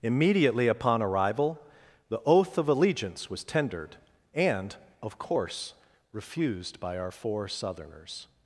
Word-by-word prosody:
Immediately 130 - +4
upon 115 -2 +2
arrival, 105 +11 +1 0.5
the 115 +1 -4
oath 180 +6 +6
of 165 -3 +1
allegiance 145 - +1
was - - -7
tendered, - - -3 0.4
and, 100 +1 0 0.3
of - - -10
course, - - -4 0.4
refused 110 - -5
by 90 0 -6
our 90 0 -6
four 105 -2 -5
Southerners. 95 -3 -9
115 Hz, 120 wpm, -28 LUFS, 95-150 Hz, 0.5 s, oath